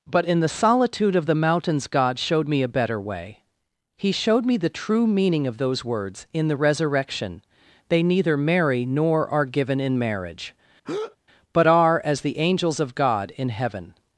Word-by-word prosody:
But 175 Hz, -1 st, +1 dB
in 175 Hz, -1 st, +2 dB
the 160 Hz, -1 st, +2 dB
solitude 220 Hz, -, +2 dB
of 175 Hz, -4 st, +2 dB
the 160 Hz, 0 st, +2 dB
mountains 160 Hz, -, 0 dB
God 130 Hz, -3 st, +1 dB
showed 155 Hz, +4 st, 0 dB
me 145 Hz, -3 st, +1 dB
a 125 Hz, 0 st, -4 dB
better 115 Hz, -3 st, -1 dB
way. 100 Hz, 0 st, -10 dB, 0.6 s
He 200 Hz, -, 0 dB
showed 225 Hz, +5 st, +1 dB
me 250 Hz, -1 st, +2 dB
the 170 Hz, -6 st, -1 dB
true 220 Hz, +8 st, -1 dB
meaning 190 Hz, -8 st, +2 dB
of 125 Hz, -4 st, -5 dB
those 130 Hz, -2 st, -2 dB
words, 100 Hz, -5 st, -6 dB
'In 160 Hz, -1 st, -1 dB
the 150 Hz, -2 st, -1 dB
resurrection 140 Hz, -, -1 dB, 0.5 s
they 170 Hz, -1 st, +3 dB
neither 175 Hz, -2 st, +2 dB
marry 145 Hz, -4 st, +1 dB
nor 155 Hz, +5 st, 0 dB
are 150 Hz, 0 st, +1 dB
given 135 Hz, +1 st, -2 dB
in 130 Hz, -2 st, -1 dB
marriage, 100 Hz, -8 st, -6 dB, 1.0 s
but 165 Hz, -1 st, +5 dB
are 165 Hz, 0 st, +6 dB
as 145 Hz, -3 st, -2 dB
the 145 Hz, 0 st, -4 dB
angels 170 Hz, -1 st, +1 dB
of 135 Hz, -5 st, -3 dB
God 130 Hz, -9 st, 0 dB
in 130 Hz, -1 st, -3 dB
heaven.' 110 Hz, -7 st, -6 dB
150 Hz, 180 wpm, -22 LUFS, 125-170 Hz, 1.0 s, are